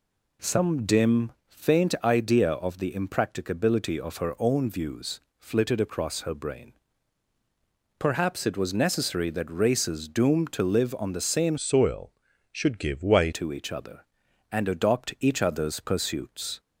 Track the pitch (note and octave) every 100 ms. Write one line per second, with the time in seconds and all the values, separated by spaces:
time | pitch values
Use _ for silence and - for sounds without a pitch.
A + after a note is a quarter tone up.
0 | _ _ _ _ - F3+ F3+ D3+ G2+ G#2+
1 | A2+ A#2 A2+ _ _ - - D#3+ F3+ -
2 | A#2 A#2+ A2 A#2 F2 D2 F2+ F2+ F#2 G2
3 | F#2+ - A2 - F2 E2+ A2 A2+ F#2+ D#2
4 | D#2 - E2+ - A2+ C#3+ B2+ F#2+ D#2 A#1+
5 | - - _ _ - A2 A2 A#2 G#2 -
6 | D#2 - F2 D2 D2 B1 A#1+ _ _ _
7 | _ _ _ _ _ _ _ _ _ _
8 | D3+ C3 F3+ - - G2 F#2 G2 E3 -
9 | - F2+ E2+ E2 D#2+ E2 A2+ B2+ - D#2+
10 | D#2 - C3 D#3 D#3+ - F#2 G#2+ B2 B2+
11 | G2+ F2+ - - E3 D3+ - C3+ G2+ A1
12 | G1+ _ _ _ _ - D3+ A2+ D2+ C#2
13 | F#2 G#2 E2 - E2+ C#2 - D2+ - -
14 | _ _ _ _ _ G#2+ G2 F2 G#2 B2
15 | - - C3+ C3+ F#2 D#2 D#2 - - F#2
16 | - D#2 - - - - _ _